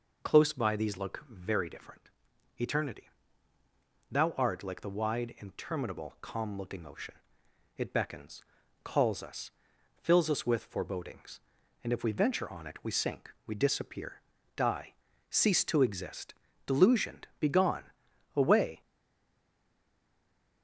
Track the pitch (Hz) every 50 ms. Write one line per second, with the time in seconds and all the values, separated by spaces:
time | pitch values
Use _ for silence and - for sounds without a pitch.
0 | _ _ _ _ _ - - 151 156 151 - 127 117 107 107 104 107 107 98 90
1 | 98 95 - - - - 117 92 87 98 110 101 90 85 - - - - - -
2 | _ - _ _ _ _ _ _ _ _ _ - 120 117 - 151 151 135 - -
3 | - - _ _ _ _ _ _ _ _ _ _ _ _ _ _ _ _ _ _
4 | _ _ 117 135 156 170 - - 127 113 92 92 - 95 92 - - 104 98 101
5 | 110 107 113 120 120 120 - - 110 98 - - - - 170 147 131 101 90 80
6 | 78 73 - _ - - - 117 110 107 101 95 95 - - 90 82 76 71 -
7 | - - - - _ _ _ _ _ _ _ _ _ _ _ - 123 - - 120
8 | 104 - - 73 71 - - - - _ _ _ _ _ _ _ _ - - 147
9 | 127 113 101 - - 69 - - - - _ _ _ _ _ _ _ _ _ _
10 | _ - 170 180 156 147 151 - - 123 120 113 - _ - 104 90 87 101 92
11 | 87 - 73 - - - - - _ _ _ _ _ _ _ _ - 120 120 113
12 | - 113 104 107 196 254 - - 110 - 98 82 80 78 76 - - 113 107 -
13 | - - 82 - _ - - _ _ - 107 101 139 139 - - - _ - -
14 | 80 76 - - _ _ _ _ _ _ _ - 131 120 95 71 - - _ _
15 | _ _ _ _ _ _ - - - 214 185 - - - - 151 135 110 92 87
16 | 87 78 - - - - - _ _ _ _ _ _ - 135 139 175 226 254 208
17 | - - - - - - _ _ - 147 143 185 190 160 90 69 - - _ _
18 | _ _ _ _ _ _ _ 143 135 143 202 220 135 82 80 - _ _ _ _
19 | _ _ _ _ _ _ _ _ _ _ _ _ _ _ _ _ _ _ _ _
20 | _ _ _ _ _ _ _ _ _ _ _ _